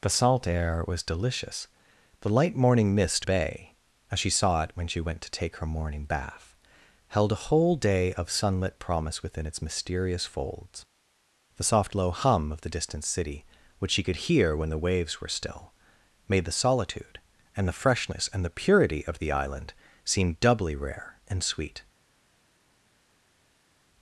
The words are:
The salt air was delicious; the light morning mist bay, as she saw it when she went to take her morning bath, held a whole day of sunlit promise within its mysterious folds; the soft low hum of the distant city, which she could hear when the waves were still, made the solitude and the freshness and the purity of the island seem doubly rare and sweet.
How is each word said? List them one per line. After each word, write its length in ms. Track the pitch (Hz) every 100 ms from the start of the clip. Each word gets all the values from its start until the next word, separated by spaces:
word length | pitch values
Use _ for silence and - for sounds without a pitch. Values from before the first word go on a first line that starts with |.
The 80 | 101
salt 380 | - 120 127 87
air 360 | 87 85 82 82
was 160 | 87
delicious; 640 | - 82 120 - - - - _ _ _ _ _
the 120 | 107
light 220 | 113 156
morning 400 | 117 123 120 104
mist 320 | 101 87 -
bay, 560 | - 92 76 - - _ _ _ _
as 80 | 101
she 100 | 95
saw 340 | - 98 82
it 100 | 78
when 140 | - 85
she 100 | 87
went 220 | 82 80
to 100 | -
take 240 | - 82 -
her 100 | 80
morning 360 | 80 78 73
bath, 540 | 71 76 - - - _ _ _ _ _ _
held 220 | 107 104
a 160 | 110 -
whole 300 | 156 170 170
day 360 | 107 95 90
of 140 | 90 85
sunlit 520 | - 104 92 95 _
promise 420 | - 85 78 -
within 240 | 80 - 78
its 140 | -
mysterious 640 | 78 - - 90 92 87
folds; 580 | - - 67 - 90 - - _ _ _ _ _ _
the 80 | -
soft 320 | - 110 -
low 160 | 101 90
hum 400 | 85 135 98 76
of 120 | 78
the 120 | -
distant 300 | 85 - 78
city, 400 | - - 76 73 - - _ _
which 140 | 95
she 100 | -
could 240 | 92 85 -
hear 300 | 165 85 78
when 120 | 78
the 140 | 78
waves 380 | 87 92 82 -
were 100 | -
still, 400 | - - - - _ _ _ _ _ -
made 180 | 98
the 140 | 82 -
solitude 600 | 127 127 - - - - _ _ _
and 100 | -
the 140 | 92 -
freshness 500 | 135 123 - - -
and 120 | 98
the 120 | 85 -
purity 500 | - 202 107 76 -
of 120 | 82
the 120 | 78
island 440 | 71 69 69 76 - - _
seem 340 | - - 90 80
doubly 340 | 120 117 87
rare 460 | 71 69 - - - _
and 120 | 95
sweet. 420 | - - 76 - - _ _ _ _ _ _ _ _ _ _ _ _ _ _ _ _ _ _ _ _ _